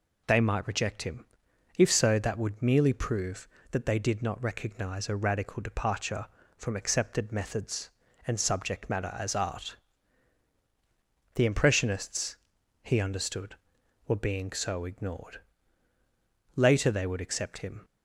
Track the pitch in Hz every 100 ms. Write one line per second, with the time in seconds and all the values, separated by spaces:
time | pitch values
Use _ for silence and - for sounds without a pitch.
0 | _ _ - 113 113 101 - 101 107 -
1 | - 78 - _ _ _ _ - 180 -
2 | 117 107 110 110 107 104 123 135 143 123
3 | - 113 92 92 - - - 127 117 110
4 | 107 107 117 104 120 - 110 - 95 95
5 | - 101 104 101 98 - 104 - 113 101
6 | - - - _ _ _ - 104 - -
7 | 107 - 107 107 98 110 101 - - _
8 | _ _ - 113 - 95 - 95 - 95
9 | 92 - 98 104 90 - - - _ _
10 | _ _ _ _ _ _ _ _ _ _
11 | _ _ _ - 117 101 143 - 117 98
12 | - - - - _ _ _ _ - 117
13 | 95 95 - 98 98 - _ _ _ _
14 | - 110 104 95 95 - - 90 90 95
15 | 98 85 - - _ _ _ _ _ _
16 | _ _ _ _ _ - 123 139 135 101
17 | 92 92 87 - 90 - 92 107 - _